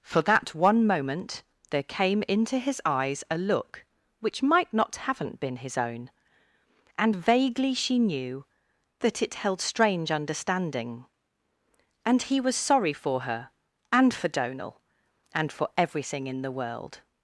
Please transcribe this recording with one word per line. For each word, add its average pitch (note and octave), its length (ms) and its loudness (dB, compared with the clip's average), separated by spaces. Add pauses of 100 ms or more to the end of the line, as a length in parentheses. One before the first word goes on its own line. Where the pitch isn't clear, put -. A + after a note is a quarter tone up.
For - 220 0
that G#3 320 2
one G#3 300 4
moment E3 580 -2 (260)
there C#3+ 140 0
came G3 440 0
into A3 300 0
his C4 280 -2
eyes C#3 440 0
a E3 80 -2
look F3+ 480 -2 (340)
which - 240 -4
might E4 300 2
not A3 240 0
haven't - 420 -6
been B2+ 180 -4
his B2 200 -6
own, A#2+ 340 -2 (840)
and G#3+ 180 2
vaguely B3+ 600 2
she B3 260 0
knew C3+ 460 -2 (540)
that A3+ 220 0
it - 140 -2
held F#3+ 260 -2
strange F3+ 500 0
understanding D3 960 -4 (1000)
and A#3+ 180 4
he C4+ 160 0
was B3 160 0
sorry G#3+ 380 4
for C3 280 -2
her A#2+ 280 -6 (420)
and B3+ 220 6
for - 140 -4
Donal C3 520 -4 (520)
and D#3 200 -2
for - 160 -2 (100)
everything C#3+ 500 -2
in C3 140 -6
the C3+ 100 -6
world. B2 500 -8 (220)